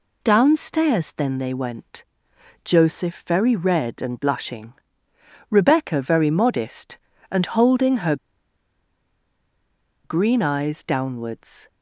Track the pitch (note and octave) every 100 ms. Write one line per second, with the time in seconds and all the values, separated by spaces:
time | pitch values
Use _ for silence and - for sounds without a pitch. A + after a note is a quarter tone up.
0 | _ _ - G#3+ C#4 D4+ - D#4+ D#4+ G#3+
1 | D#3 - C#3 C3 B2+ C3 B2+ A#2 _ -
2 | - _ _ _ - _ - E3+ E3 -
3 | F3 - - F3 A#3 A3 F#3 F3 A#2+ -
4 | B2+ B2 C#3+ C3 - A2+ A2 - _ _
5 | _ _ _ - _ G#3 F#3 G#3+ - D3
6 | C3 E3 D#3 E3 A#3+ C3 A2 - - -
7 | _ _ _ F#3+ F3+ A3 A#3+ B3+ C4 B3+
8 | E3+ C#3+ _ _ _ _ _ _ _ _
9 | _ _ _ _ _ _ _ _ _ _
10 | _ E3 G#3+ B3 D#3+ C#3+ D3 D3+ - C3+
11 | C3+ B2 A#2 A2+ - - - _